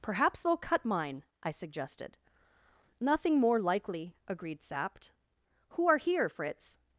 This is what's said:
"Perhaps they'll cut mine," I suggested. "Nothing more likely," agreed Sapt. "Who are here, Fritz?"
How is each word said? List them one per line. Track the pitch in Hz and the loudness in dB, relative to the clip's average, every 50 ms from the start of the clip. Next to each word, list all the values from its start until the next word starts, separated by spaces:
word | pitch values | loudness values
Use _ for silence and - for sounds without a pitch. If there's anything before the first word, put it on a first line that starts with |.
"Perhaps | - 226 190 190 277 359 - - - | -4 -4 0 2 2 2 0 0 0
they'll | 349 330 | 0 0
cut | 320 - - - - - | 0 0 -2 -2 0 0
mine," | 226 208 175 156 143 135 135 - _ _ _ - | 0 0 0 -2 -4 -6 -10 -12 _ _ _ -6
I | 165 | -6
suggested. | 151 - 185 151 147 151 135 - - - - - - _ _ _ _ _ _ _ _ _ _ _ _ _ _ _ _ _ | -6 -6 -10 -8 -6 -6 -6 -6 -8 -12 -12 -14 -14 _ _ _ _ _ _ _ _ _ _ _ _ _ _ _ _ _
"Nothing | 240 269 302 320 - 349 311 | 0 0 0 2 2 2 4
more | 285 240 233 233 226 | 6 6 6 4 4
likely," | 196 175 185 208 - - 180 165 160 175 - _ _ | 4 2 0 0 -2 -4 -6 -6 -8 -10 -14 _ _
agreed | - 190 160 175 160 156 147 | -10 -10 -8 -6 -8 -8 -10
Sapt. | - - 156 139 151 190 _ - - - _ _ _ _ _ _ _ _ _ _ _ _ | -10 -8 -6 -6 -6 -6 _ -12 -20 -20 _ _ _ _ _ _ _ _ _ _ _ _
"Who | - - 339 | -2 2 4
are | 349 311 | 4 4
here, | 294 - 349 359 349 240 | 4 4 2 2 2 2
Fritz?" | 156 - - 151 147 - _ - - - _ _ _ _ | 0 -2 -4 -6 -6 -6 _ -12 -16 -16 _ _ _ _